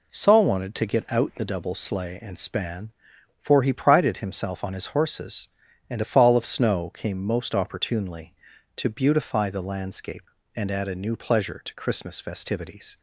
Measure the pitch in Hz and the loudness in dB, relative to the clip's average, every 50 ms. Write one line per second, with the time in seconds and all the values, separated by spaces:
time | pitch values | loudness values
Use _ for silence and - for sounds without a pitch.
0 | _ _ - - - 196 214 226 202 135 98 92 92 95 - - 113 101 - 113 | _ _ -4 2 6 6 8 8 6 4 2 0 -2 -4 -4 -4 -2 0 0 -2
1 | - - 120 117 139 - _ - 113 98 98 90 90 90 90 - - - 110 95 | -2 0 0 0 0 0 _ -6 -4 -4 -4 -6 -4 -4 -2 -2 0 0 -2 -4
2 | 90 87 90 - - 104 98 - - - - 107 92 85 87 92 104 110 _ _ | -4 -6 -10 -10 -12 -8 -4 -2 -2 -2 -2 -4 -4 -4 -6 -8 -10 -12 _ _
3 | _ - - _ _ _ _ _ - - 147 139 123 135 127 - - 143 143 175 | _ -20 -20 _ _ _ _ _ 2 4 4 4 4 2 -2 2 6 6 6 6
4 | 165 120 95 - - 98 - - - 95 92 - - 95 95 92 - - - 143 | 6 2 -2 -2 -4 -2 -2 -2 -2 -2 -6 -6 -6 -6 -2 -4 -4 -2 0 0
5 | 160 151 - - - - - - - _ _ _ _ _ _ _ _ _ 123 107 | 0 0 -2 -8 -6 -6 -6 -6 -6 _ _ _ _ _ _ _ _ _ -4 -4
6 | 110 - - 135 123 123 120 120 - - - - 123 110 101 87 85 87 _ - | -4 4 6 8 8 8 6 4 2 0 0 2 2 2 2 0 -2 -6 _ -6
7 | - 110 95 92 95 104 113 120 - - - 104 92 - - - - - 123 110 | -6 -4 -4 -2 -2 -2 -2 -2 -2 -2 -2 -2 -2 -2 -4 -8 -4 -2 -2 -2
8 | 98 92 85 82 82 - _ _ _ - - _ _ _ _ - - 113 107 - | -2 -4 -8 -10 -14 -16 _ _ _ -20 -20 _ _ _ _ -2 -2 -2 0 2
9 | 131 139 151 151 - - - 110 104 98 95 98 90 95 98 98 95 95 92 - | 2 2 2 2 0 0 0 0 0 0 -2 -4 -4 -4 -6 -4 -4 -4 -4 -4
10 | - - - - _ _ _ _ _ _ _ 120 104 98 98 98 98 98 92 92 | -4 -6 -10 -10 _ _ _ _ _ _ _ -6 -4 -2 -2 -2 -2 -4 -4 -4
11 | 98 110 117 - - - 120 110 95 - 78 - _ - - - - - - - | -4 -4 -4 -6 0 2 2 2 2 -2 -8 -10 _ -14 -14 -6 -4 -2 -2 -2
12 | - 92 - - - 85 85 - - - 107 87 87 - - 101 - - - _ | -2 -4 -8 -6 -6 -6 -8 -6 -4 -4 -4 -4 -4 -12 -12 -12 -10 -10 -10 _